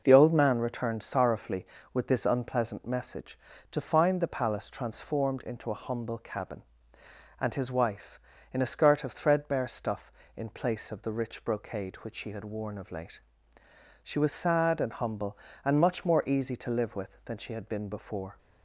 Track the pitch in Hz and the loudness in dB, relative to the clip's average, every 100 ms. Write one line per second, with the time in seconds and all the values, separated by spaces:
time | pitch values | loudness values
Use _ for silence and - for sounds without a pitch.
0 | - 131 156 160 143 120 117 - 120 113 | 10 10 10 6 4 2 -2 -2 -2 -2
1 | - 139 123 110 - 95 - - - 131 | 0 4 4 2 -2 -6 -6 -20 -6 -4
2 | - 123 - 123 120 127 113 107 - 127 | 0 2 2 0 0 -2 -2 -6 -4 -4
3 | - 73 - - - - _ 156 - 160 | -4 -10 -12 -18 -20 -20 _ -8 2 4
4 | 175 185 165 - 117 104 - - 123 - | 4 2 -2 0 0 0 -4 -6 -6 -6
5 | - 147 135 135 - 120 - 107 - 120 | -4 -2 0 -2 -8 -8 -6 -6 -6 -6
6 | 117 113 - - 95 78 - _ _ - | -4 -8 -6 -8 -8 -12 -16 _ _ -20
7 | - - - - 127 143 127 127 117 101 | -20 -20 -20 -6 -4 -2 -2 0 0 -2
8 | - - - - - 131 127 - 151 147 | -16 -20 -20 -20 -8 -2 0 4 4 4
9 | 127 - 151 147 147 135 127 - 120 101 | -2 -2 2 2 2 -2 0 -2 -2 -4
10 | - - - - 110 - 127 110 - 101 | -8 -20 -20 -10 -10 -4 -2 -2 -4 -6
11 | 113 110 113 - - 107 - 107 95 - | -4 -4 -4 -4 -2 -4 -4 -6 -6 -8
12 | 110 - - 110 104 110 107 101 92 82 | -12 -10 -8 -8 -8 -8 -6 -8 -8 -10
13 | 87 - _ _ _ - _ - - - | -10 -16 _ _ _ -20 _ -20 -20 -18
14 | - 147 147 - 175 170 165 160 123 - | -6 0 2 2 2 2 2 0 -2 -2
15 | 117 107 101 - - - 139 147 175 - | -4 -4 -6 -8 -20 -6 2 4 4 2
16 | 175 160 - 139 131 123 - 120 113 101 | 2 2 2 -2 -2 -6 -2 -2 -2 -4
17 | 95 - - 113 - 113 - 107 104 101 | -10 -14 -12 -10 -8 -8 -6 -6 -6 -8
18 | - 104 95 - _ _ | -6 -8 -8 -14 _ _